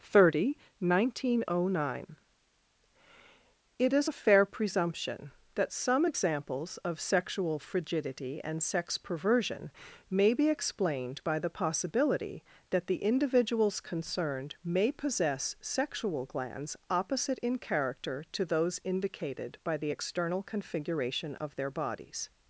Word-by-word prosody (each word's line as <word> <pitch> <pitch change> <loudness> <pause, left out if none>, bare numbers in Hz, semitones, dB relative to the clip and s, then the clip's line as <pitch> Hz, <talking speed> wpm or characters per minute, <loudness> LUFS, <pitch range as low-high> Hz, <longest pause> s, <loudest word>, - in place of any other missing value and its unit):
Thirty, 195 - +7 0.2
nineteen 230 +6 +3
oh 175 +1 +2
nine): 155 -3 -2 1.6
"It 255 +1 +3
is 285 +2 +4
a 315 - 0
fair 200 -7 +7
presumption 180 -8 -2 0.2
that 200 -3 0
some 260 +6 +3
examples 160 - -1
of 170 -3 -4
sexual 180 -3 +1
frigidity 150 -4 -4
and 160 +1 -4
sex 175 +1 +1
perversion 205 +6 0 0.4
may 200 +4 +5
be 300 +3 +4
explained 145 - -1
by 155 -1 0
the 175 - -2
possibility 180 - 0 0.3
that 180 -1 +1
the 185 - -1
individuals 235 -3 +3
concerned 155 -4 -4
may 185 +8 +2
possess 175 - 0
sexual 215 - -2
glands 135 +3 -6 0.2
opposite 250 +8 0
in 245 +1 -1
character 135 - -2
to 195 - 0
those 170 +2 +1
indicated 185 -6 -4
by 165 -3 -1
the 150 0 -3
external 175 +4 -2
configuration 160 - -3
of 150 -2 -8
their 135 0 -3
bodies." 135 - -5
180 Hz, 120 wpm, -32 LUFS, 155-215 Hz, 1.6 s, Thirty